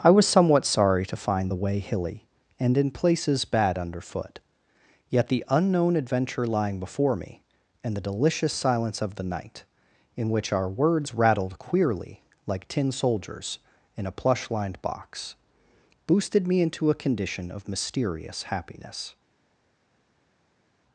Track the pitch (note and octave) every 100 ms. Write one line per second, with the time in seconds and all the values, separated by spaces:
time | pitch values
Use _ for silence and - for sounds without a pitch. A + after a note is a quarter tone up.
0 | F3+ G3 G3 F#3+ E3+ C#3+ - - G2 F#2
1 | F#2+ F#2 - F#2+ F#2 F#2 G2 G2+ F#2+ G#2
2 | E2+ G2+ _ _ _ _ B2 B2+ C#3 -
3 | F3 E3+ - C#3 - A2+ G2+ F2+ F2 E2+
4 | - F#2 F2 - _ _ _ _ _ _
5 | _ B2 A#2 B2+ - C#3 F#3+ F3+ F3 E3+
6 | B2+ B2+ B2+ - A#2+ A2 G#2 F#2+ F2+ -
7 | C#3 G2+ - - _ _ _ _ A#2+ G2+
8 | G2 G2+ D3+ - D#3 - C3 A#2+ A2+ -
9 | G#2 G2 F#2 E2+ - - - _ _ _
10 | _ - A2 A2 - G2 F#2+ G2 D3+ E3
11 | C#3 A2+ A2+ G#2 F#2 G2 - F3+ D#3+ F2+
12 | F2 - _ _ - F#2+ - - C3+ B2+
13 | C3 A2 - D#2 - - _ _ _ -
14 | F#2+ - C3 B2 - A2+ G2+ - - -
15 | - - - - _ _ _ _ _ _
16 | - G3 - G#3 F3+ F#3 E3 - D#3 D3+
17 | C#3 G#2+ F#2+ - F2 F#2+ G2 G2 - -
18 | A2 D#2+ E2 - - F#2+ - - - -
19 | - _ _ _ _ _ _ _ _ _
20 | _ _ _ _ _ _ _ _ _